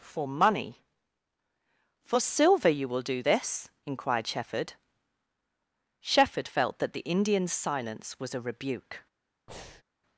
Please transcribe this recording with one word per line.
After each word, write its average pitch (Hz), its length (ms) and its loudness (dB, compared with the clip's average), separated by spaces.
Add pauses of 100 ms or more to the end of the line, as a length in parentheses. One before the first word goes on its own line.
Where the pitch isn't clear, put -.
"For - 260 -6
money 143 520 0 (1200)
for - 180 0
silver 302 500 4
you 143 180 0
will 123 160 -2
do 127 180 -2
this?" - 500 0 (160)
inquired 123 420 -2
Shefford. 123 480 -6 (1200)
Shefford - 480 2
felt - 320 0
that 131 140 -2
the - 100 -8
Indian's 185 480 2
silence 127 680 -6
was 127 160 -6
a 135 60 -4
rebuke. 120 600 -6 (1160)